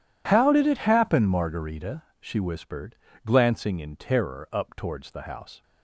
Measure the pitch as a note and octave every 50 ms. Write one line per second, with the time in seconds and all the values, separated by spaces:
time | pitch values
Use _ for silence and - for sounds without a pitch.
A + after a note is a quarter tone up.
0 | _ _ _ _ _ - G3 A3 C4 C#4+ C#4+ D4 C#4 D4+ C#4+ - - G#3 A3 A#3
1 | A3+ - - C3+ G#2+ G2 F2+ F2+ E2+ E2 D#2 E2+ D#2 D#2 D#2 D#2 E2+ G2 C3+ D#3+
2 | _ _ _ _ - - - G#2+ F#2+ F2 E2+ - - _ D2+ D2 D#2 A2 _ _
3 | _ _ - - _ G#2+ A#2 C3 A#2+ A#2+ A2+ - - G#2+ F#2+ E2 D2+ D2+ D2+ _
4 | - - C3 B2 G2 C#2 C2 C2+ D2+ _ - G#2 F#2+ _ - - - F2 D#2 C#2+
5 | C#2+ - _ C#2+ - D2+ C2+ - - - - - _ _ _ _